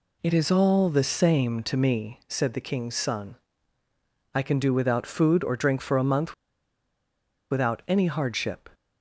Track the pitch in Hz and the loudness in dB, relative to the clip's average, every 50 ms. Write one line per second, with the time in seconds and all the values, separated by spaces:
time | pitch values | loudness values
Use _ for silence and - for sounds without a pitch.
0 | _ _ _ _ - 170 170 165 151 - 185 185 196 190 190 196 190 175 147 143 | _ _ _ _ -2 0 2 2 2 2 2 4 4 4 4 4 2 4 2 2
1 | 135 - - - 185 170 165 143 127 120 117 113 113 - - 131 135 135 123 113 | 0 0 0 2 4 4 4 4 2 0 -2 -4 -4 -2 0 2 2 2 2 0
2 | 107 113 127 _ _ _ - - 147 131 113 135 - - 147 127 120 120 120 - | -4 -8 -14 _ _ _ -4 -4 -4 -2 -2 -6 -6 -6 -6 -6 -6 -6 -8 -6
3 | - 143 117 107 101 101 107 _ _ _ _ _ _ _ _ _ _ _ _ _ | -4 -4 -4 -4 -8 -12 -16 _ _ _ _ _ _ _ _ _ _ _ _ _
4 | _ _ _ _ _ _ _ 139 135 - 147 135 131 135 127 131 127 127 120 120 | _ _ _ _ _ _ _ -6 -2 0 0 0 2 2 2 2 2 2 0 0
5 | - - - - 165 156 165 180 - - 127 117 - 139 135 131 - - 139 131 | -2 -8 -2 0 2 4 4 2 0 -2 -4 0 0 0 0 0 -2 -2 0 0
6 | 131 139 139 143 160 - - _ _ _ _ _ _ _ _ _ _ _ _ _ | 2 2 0 0 -2 -4 -10 _ _ _ _ _ _ _ _ _ _ _ _ _
7 | _ _ _ _ _ _ _ _ _ _ 139 131 131 117 117 - _ - 185 202 | _ _ _ _ _ _ _ _ _ _ -2 0 0 -2 -2 -4 _ -2 0 2
8 | 185 170 135 156 143 123 107 - - 110 90 - _ - _ _ _ _ _ _ | 2 0 0 -2 -4 -4 -4 -4 -6 -6 -8 -8 _ -20 _ _ _ _ _ _